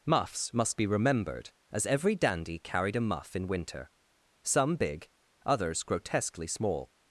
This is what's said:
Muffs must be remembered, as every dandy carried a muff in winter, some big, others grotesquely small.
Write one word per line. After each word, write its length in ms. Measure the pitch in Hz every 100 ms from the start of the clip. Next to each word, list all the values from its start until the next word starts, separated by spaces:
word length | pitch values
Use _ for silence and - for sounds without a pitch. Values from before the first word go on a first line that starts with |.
Muffs 480 | - 156 85 - -
must 240 | 117 113 -
be 100 | 104
remembered, 640 | 104 123 127 82 60 - _ _
as 140 | 107
every 300 | 101 139 185
dandy 440 | 214 135 87 82 82
carried 360 | - 92 95
a 60 | 117
muff 340 | 113 80 -
in 120 | 92 92
winter, 440 | 92 82 71 65 _ _ _ _ _
some 320 | - 143 139
big, 340 | 170 85 76 - _ _ _
others 380 | - 135 85 80
grotesquely 640 | - 92 - 143 - - 82
small. 440 | - 110 76 64 _ _